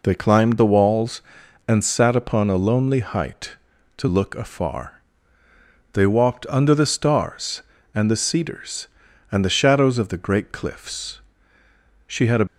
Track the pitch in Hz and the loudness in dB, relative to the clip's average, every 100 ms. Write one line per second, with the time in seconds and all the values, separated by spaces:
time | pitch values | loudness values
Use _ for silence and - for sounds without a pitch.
0 | - 90 - 107 113 117 110 101 101 110 | -2 -2 2 4 4 2 4 4 2 0
1 | 117 - _ - - _ - 110 - - | -4 -10 _ -20 -20 _ 0 0 0 2
2 | 120 120 - 113 104 92 98 123 131 135 | 2 2 -2 -2 0 0 2 0 0 -2
3 | 104 104 71 - - - _ _ _ - | -2 -6 -6 -10 -18 -18 _ _ _ -6
4 | 98 92 98 - 110 - 85 - - _ | 0 0 -2 -8 -12 -6 -6 -6 -12 _
5 | _ _ _ _ _ _ _ _ _ - | _ _ _ _ _ _ _ _ _ 2
6 | 98 110 123 - - 135 143 147 147 - | 2 4 2 0 -4 0 2 4 2 0
7 | 147 143 - - - - _ _ _ 107 | 0 0 -2 -8 -12 -12 _ _ _ -2
8 | 107 110 - 165 156 - - - - _ | 0 0 -2 -2 -4 -10 -14 -14 -14 _
9 | _ _ _ 98 92 - 139 139 135 120 | _ _ _ -2 0 2 4 4 2 2
10 | 104 90 - 101 - - 78 - - - | -4 -6 -2 -2 -2 -10 -10 -10 -14 -12
11 | - - _ _ _ _ _ _ _ _ | -12 -16 _ _ _ _ _ _ _ _
12 | _ - 113 117 101 | _ -2 2 2 0